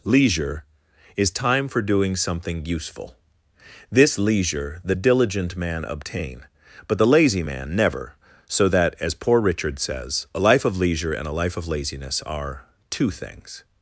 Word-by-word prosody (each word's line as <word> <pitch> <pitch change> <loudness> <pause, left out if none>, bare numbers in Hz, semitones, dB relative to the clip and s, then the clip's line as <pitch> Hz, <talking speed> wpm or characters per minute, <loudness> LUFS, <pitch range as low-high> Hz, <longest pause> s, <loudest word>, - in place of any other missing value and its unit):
Leisure, 90 - +2 0.5
is 100 -1 +2
Time 125 +7 +1
for 125 -3 -1
doing 100 -2 +1
something 85 -3 -3
useful; 80 -1 -7 0.8
this 140 +4 +6
Leisure 90 -7 -1
the 95 +1 0
diligent 95 -4 +1
Man 85 -2 -4
obtain, 65 -3 -8 0.4
but - - 0
the 110 - +5
lazy 130 - +5
Man 70 +2 -7
never; 110 -4 0 0.3
so - - +3
that, - - +3
as - - -3
Poor 120 0 +3
Richard 85 -8 -2
says, - - -3
A - - -3
Life - - +6
of 95 - 0
Leisure 85 -3 0
and 75 - -6
a 75 - -6
Life 85 +3 -3
of 85 -1 -7
Laziness 70 -3 -4
are 70 -3 -8 0.3
two - - 0
things. - - -14
90 Hz, 155 wpm, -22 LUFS, 80-105 Hz, 0.8 s, this